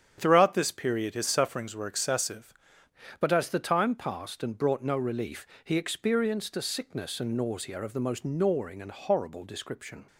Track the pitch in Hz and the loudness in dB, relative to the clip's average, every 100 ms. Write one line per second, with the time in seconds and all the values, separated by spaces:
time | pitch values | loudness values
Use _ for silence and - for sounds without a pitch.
0 | _ - 165 170 196 185 147 - 131 113 | _ 0 8 8 8 4 -2 -2 -2 0
1 | 107 120 113 - 135 123 113 107 104 - | -2 -2 0 2 2 -2 -8 -8 -6 -4
2 | - 131 - 107 - _ _ - _ _ | 0 0 -2 -8 -16 _ _ -20 _ _
3 | - - 160 170 143 175 - 170 220 240 | -20 -2 2 2 2 -2 2 2 2 0
4 | - 90 90 - 120 107 143 135 131 135 | -4 -6 -10 -6 -6 0 2 2 0 -2
5 | 123 117 110 - - - - 160 165 - | -2 -2 -4 -8 -16 -20 -2 -2 -2 -4
6 | 220 233 226 214 - 180 - - 254 127 | 0 2 2 -2 -4 -6 -4 -6 -6 -8
7 | 90 - 120 117 120 101 - 92 113 131 | -8 -4 -2 0 0 -2 -6 -6 -6 -2
8 | 127 123 143 147 196 165 90 95 98 - | -2 -2 -4 2 2 2 -2 -8 -10 -10
9 | - 190 85 87 95 104 - 110 - - | 0 0 0 -10 -10 -10 -8 -10 -10 -16
10 | - | -18